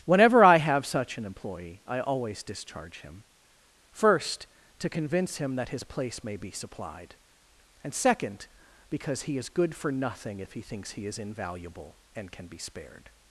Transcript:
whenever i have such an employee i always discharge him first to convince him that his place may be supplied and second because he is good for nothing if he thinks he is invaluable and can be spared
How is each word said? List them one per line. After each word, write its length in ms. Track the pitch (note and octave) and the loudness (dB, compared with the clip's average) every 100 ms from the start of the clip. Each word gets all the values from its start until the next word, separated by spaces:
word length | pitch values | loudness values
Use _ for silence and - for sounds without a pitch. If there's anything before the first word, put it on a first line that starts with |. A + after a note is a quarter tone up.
whenever 380 | - F#3 A3+ A#3+ | 6 8 10 12
i 140 | F#3+ E3 | 12 10
have 280 | D3+ C#3 | 6 0
such 320 | - D3 B2 - | 0 -2 -2 -6
an 80 | |
employee 560 | G#2 F#2+ G#2+ F2 F2 F#2+ | -8 -8 -8 -8 -10 -14
i 140 | - B2 | -6 -4
always 420 | C3+ C3+ A#2 G2 | -2 -2 -4 -6
discharge 580 | - G2 - - E2+ - | -10 -12 -12 -14 -14 -14
him 220 | D2 F2+ - _ _ _ _ _ _ | -16 -18 -20 _ _ _ _ _ _
first 560 | - G#3+ F3 - - - _ - - | 2 4 4 0 -8 -12 _ -20 -6
to 100 | E3+ | -4
convince 480 | F3 D3+ F3 F#3 - | -2 0 0 0 -4
him 180 | C#3 | -4
that 140 | C3 A#2+ | -2 -4
his 140 | B2+ | -6
place 400 | - - B2+ - | -8 -6 -6 -6
may 140 | A2+ G2+ | -8 -8
be 120 | G2 | -10
supplied 680 | - - - F2+ D#2+ F2+ - _ _ _ _ _ - | -10 -12 -12 -12 -12 -18 -20 _ _ _ _ _ -14
and 100 | D3 | -8
second 540 | - B3+ - A2+ G2+ - - - - - | 0 2 2 -2 -8 -16 -20 -20 -20 -8
because 340 | D3+ - C3 | -6 -4 -4
he 140 | - C3+ | -4 -4
is 120 | A#2+ | -2
good 260 | - F3 | 0 0
for 160 | - D#3+ | 0 -4
nothing 480 | C3+ C3 G2+ A2+ G2 | -2 -4 -4 -10 -8
if 140 | F#2+ | -8
he 80 | A#2+ | -10
thinks 300 | - G#2+ F#2 | -10 -10 -10
he 140 | - | -8
is 140 | G2+ G#2 | -8 -8
invaluable 800 | G#2 G#2+ F#2 F2+ E2+ E2+ D#2 - _ | -10 -6 -8 -8 -12 -14 -16 -18 _
and 160 | - F#2+ | -14 -14
can 160 | - F2 | -14 -14
be 100 | E2 | -12
spared 540 | - - C#2 - - - _ | -12 -12 -16 -18 -20 -20 _